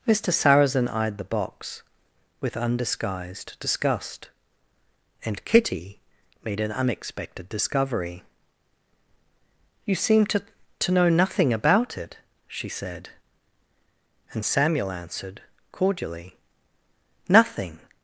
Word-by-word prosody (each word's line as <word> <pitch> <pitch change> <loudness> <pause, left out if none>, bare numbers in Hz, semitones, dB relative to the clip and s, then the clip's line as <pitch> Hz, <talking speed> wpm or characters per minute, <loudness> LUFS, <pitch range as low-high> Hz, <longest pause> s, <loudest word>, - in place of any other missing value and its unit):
Mister 215 -5 +2
Sarrazin 140 -5 +5
eyed 110 -2 -2
the 100 -1 -9
box 105 -4 -5 0.6
with - - -4
undisguised 105 -6 -3
disgust; - - -2 0.9
and 105 -3 -5
Kitty 100 - +2 0.4
made 105 -2 -4
an 105 0 -1
unexpected 115 -6 -4
discovery. 105 -5 -2 1.6
"You 200 - +1
seem 220 +3 +4
to 205 -1 0 0.4
to 180 - +1
know 180 -1 +5
nothing 175 - +3
about 200 - +3
it," - - -11 0.3
she - - -7
said. - - -8 1.2
And - - -5
Samuel 140 -7 +2
answered, 95 +3 -8 0.3
cordially, 95 - -3 0.9
"Nothing!" 85 -5 +5
120 Hz, 95 wpm, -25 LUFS, -, 1.6 s, Sarrazin